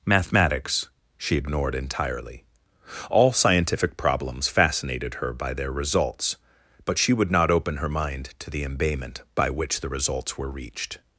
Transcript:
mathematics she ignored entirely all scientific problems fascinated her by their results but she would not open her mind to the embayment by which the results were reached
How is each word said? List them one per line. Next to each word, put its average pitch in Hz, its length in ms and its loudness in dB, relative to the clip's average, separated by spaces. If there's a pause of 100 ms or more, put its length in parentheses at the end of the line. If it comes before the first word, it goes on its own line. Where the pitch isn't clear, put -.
mathematics 90 840 2 (260)
she - 220 0
ignored 71 400 -2
entirely 64 680 -6 (680)
all 123 220 8
scientific 90 640 2
problems 65 500 0
fascinated 67 680 0
her 62 180 -4
by 65 200 -6
their 67 200 -4
results 69 640 -2 (480)
but - 140 0
she 127 160 4
would 101 160 2
not 85 200 4
open 82 260 2
her 76 120 -2
mind 73 520 -4
to - 100 -12
the 73 120 -4
embayment 67 600 -4 (120)
by 67 140 2
which 76 320 -4
the 71 80 -6
results 67 500 -4
were 69 140 -6
reached - 480 -10 (200)